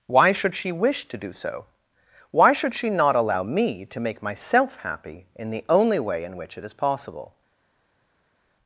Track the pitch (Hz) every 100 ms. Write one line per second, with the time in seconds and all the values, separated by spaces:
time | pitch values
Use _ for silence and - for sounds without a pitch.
0 | - 127 170 196 190 - 185 165 233 277
1 | - 113 98 - - 60 - _ _ _
2 | _ _ _ 147 202 285 277 - 233 185
3 | 147 127 110 92 95 170 233 95 98 131
4 | 117 104 104 104 - 240 262 - 95 78
5 | 78 80 _ - 110 110 - 175 226 190
6 | 107 85 85 92 80 - 104 - 143 139
7 | - 78 - _ _ _ _ _ _ _
8 | _ _ _ _ _ _